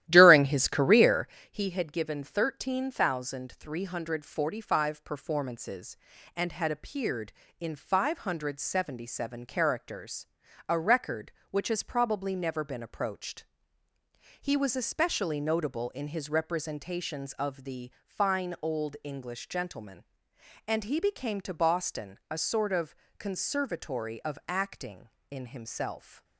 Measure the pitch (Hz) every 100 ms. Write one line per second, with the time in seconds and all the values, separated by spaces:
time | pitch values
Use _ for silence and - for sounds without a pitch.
0 | - 175 185 151 139 139 - - 139 233
1 | 147 85 - - - - 196 175 160 165
2 | 156 147 143 - 254 - 269 254 262 -
3 | 165 127 127 131 127 - 156 160 190 180
4 | 165 156 - - 151 214 - 165 151 151
5 | - 196 - 151 131 120 - 95 - -
6 | _ - - - 175 160 160 151 - 285
7 | 226 120 107 _ - _ 165 151 - 190
8 | 247 320 202 165 147 143 - 185 180 123
9 | 120 - 117 120 123 180 160 123 - 101
10 | 101 - - _ _ - - 165 170 247
11 | - 113 - _ _ 196 - 220 - 247
12 | 233 208 196 185 170 160 147 123 117 -
13 | 117 101 - - - _ _ _ _ _
14 | _ _ - - - 285 269 262 - -
15 | 330 - 175 147 147 165 151 120 120 -
16 | 147 160 143 156 160 180 156 151 180 180
17 | - 143 139 - 143 135 135 127 123 _
18 | _ - 196 185 180 170 160 156 151 143
19 | 147 139 123 120 - 180 180 127 104 90
20 | _ _ _ _ - - - 220 208 302
21 | 403 - 247 202 190 160 165 175 - -
22 | 101 98 _ 160 - 220 208 185 160 -
23 | _ _ 202 185 - 285 269 170 - 127
24 | 113 113 156 139 - 180 196 - 117 98
25 | 110 _ _ 135 123 123 113 - 127 80
26 | - - _